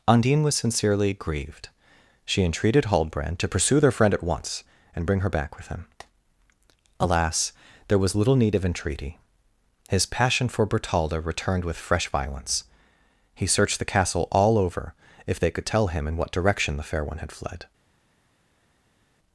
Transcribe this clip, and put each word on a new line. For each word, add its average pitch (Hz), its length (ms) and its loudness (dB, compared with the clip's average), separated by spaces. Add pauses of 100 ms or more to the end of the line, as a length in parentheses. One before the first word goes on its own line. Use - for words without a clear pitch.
Undine 120 340 6
was 147 140 2
sincerely 101 580 0
grieved; 76 560 -8 (560)
she - 180 0
entreated 107 420 2
Huldbrand 80 520 0
to - 100 -4
pursue 123 320 2
their 143 120 6
friend 104 240 2
at - 80 -6
once, - 400 -6 (320)
and 87 100 -4
bring 98 140 2
her 95 100 -2
back 78 260 -4
with - 120 -20
him. - 180 -10 (1120)
Alas! 85 520 0 (360)
there 104 120 4
was 95 160 0
little 107 200 4
need 110 200 4
of 95 100 0
entreaty. 78 540 -6 (720)
His - 180 0
passion 123 420 0
for - 160 0
Bertalda 82 560 -2
returned 85 440 -2
with 82 120 -6
fresh - 320 -2
violence; 67 540 -4 (720)
he 101 100 -4
searched 101 320 2
the - 160 -6
castle 92 380 2
all 107 260 4
over, 85 380 -2 (320)
if 92 120 -2
they 85 120 2
could - 160 -8
tell 110 180 2
him 80 220 -2
in 80 100 -2
what 82 140 -2
direction 87 460 0
the 73 120 -10
fair 78 140 -2
one 76 160 -8
had - 120 -10
fled. - 360 -12 (1700)